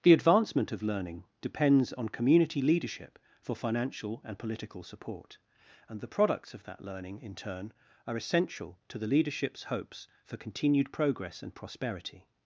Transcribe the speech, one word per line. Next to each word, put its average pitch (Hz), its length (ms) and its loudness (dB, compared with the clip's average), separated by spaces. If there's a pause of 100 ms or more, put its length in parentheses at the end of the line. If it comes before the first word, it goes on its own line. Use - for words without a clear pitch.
The 175 100 10
advancement 160 580 4
of 101 100 -6
learning 92 440 -4 (160)
depends 139 520 4
on 113 160 -6
community 151 520 4
leadership - 580 -2 (220)
for 120 140 -4
financial 117 680 -4
and 101 160 -10
political 110 420 -8
support - 560 -14 (540)
and 107 80 -10
the 113 80 -8
products - 460 0
of 101 100 -16
that 92 180 -14
learning, 95 400 -10
in 104 140 -14
turn, 98 380 -10 (340)
are 117 80 -4
essential 117 600 -2 (100)
to - 100 -12
the 107 100 -4
leadership's 143 560 0
hopes - 440 -8 (160)
for - 140 -12
continued 139 560 0
progress 135 500 -2
and 98 100 -10
prosperity. - 720 -10 (200)